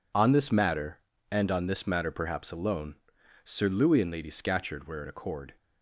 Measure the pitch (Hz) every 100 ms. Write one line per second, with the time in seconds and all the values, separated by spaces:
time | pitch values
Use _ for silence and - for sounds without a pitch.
0 | _ 101 113 143 - 104 98 78 76 -
1 | _ _ _ 104 98 90 90 98 - 87
2 | 82 76 82 80 - 82 101 87 76 73
3 | _ _ _ _ - - 101 95 156 147
4 | 87 82 78 - - 92 - 73 76 78
5 | 73 - 98 76 67 - _ _